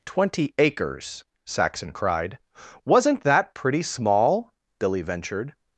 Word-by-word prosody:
"Twenty 185 -6 -1
acres!" 150 - 0 0.2
Saxon - - -2
cried. - - -3 0.5
"Wasn't 270 - +4
that 190 +8 +4
pretty 145 +5 -1
small?" 120 - +1 0.3
Billy 95 -1 -1
ventured. 90 - -7
150 Hz, 105 wpm, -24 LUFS, -, 0.5 s, Wasn't